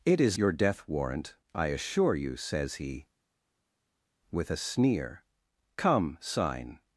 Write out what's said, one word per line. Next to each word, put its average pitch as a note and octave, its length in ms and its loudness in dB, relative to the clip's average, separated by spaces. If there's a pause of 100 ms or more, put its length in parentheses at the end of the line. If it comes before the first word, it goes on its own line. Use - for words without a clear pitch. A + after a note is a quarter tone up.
"It F3 160 4
is G#2+ 200 4
your G2+ 160 4
death G2 380 0
warrant, C#2 460 -2 (180)
I D#2+ 140 0
assure A#2 460 0
you," C#2 220 -4
says C#2+ 380 -4
he, C2+ 320 -8 (1200)
with E2+ 200 -2
a D#2 60 -2
sneer. F#2+ 680 0 (540)
"Come, G2+ 420 2
sign!" B1+ 600 -4 (180)